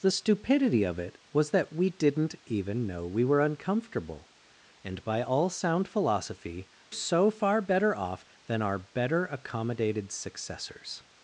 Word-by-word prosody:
The 190 - +5
stupidity 215 - +3
of 90 -2 -2
it 85 +1 -7 0.2
was 150 0 +3
that - - +2
we 180 +4 +2
didn't 155 -1 +1
even 110 0 -2
know 85 -2 -6
we 110 +8 +1
were 145 +1 +5
uncomfortable, 150 - -2 0.5
and 95 0 -9
by 110 +1 0
all 135 +9 +2
sound 180 +1 0
philosophy 95 - -2 0.2
so 180 +5 +3
far 215 0 +2
better 195 +2 +3
off 90 -2 -6 0.2
than 115 -1 -1
our 100 -2 0
better 125 - 0
accommodated 115 - -3
successors. - - -8
135 Hz, 145 wpm, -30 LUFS, -, 0.5 s, The